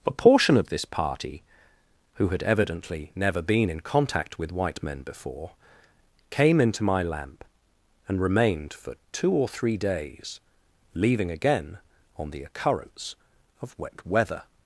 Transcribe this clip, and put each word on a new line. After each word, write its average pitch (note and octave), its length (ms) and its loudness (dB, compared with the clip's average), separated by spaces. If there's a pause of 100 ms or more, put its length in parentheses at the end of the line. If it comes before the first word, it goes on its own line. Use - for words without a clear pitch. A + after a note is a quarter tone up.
A - 60 2
portion B3 460 8
of F#2 120 2
this - 160 -4
party, - 580 -6 (680)
who G2 160 0
had F2+ 140 -4
evidently E2+ 720 -2
never F#2+ 260 0
been G#2+ 280 2
in D#2+ 120 -6
contact - 580 -2
with E2+ 120 -6
white F2+ 300 -4
men C#2+ 220 -8
before, C2+ 500 -12 (760)
came D#3 300 4
into A2+ 240 2
my F#2+ 200 2
lamp, D2+ 400 -8 (640)
and F#2+ 120 -2
remained F#2 540 2
for - 220 -12 (160)
two - 200 0
or C#3+ 160 2
three A2+ 300 -2
days, E2+ 640 -6 (540)
leaving G#2 360 2
again E2+ 480 -2 (400)
on D2+ 140 -6
the C#2+ 120 -12
occurrence - 720 -6 (460)
of - 160 -14
wet - 280 -12
weather." F2 380 0 (220)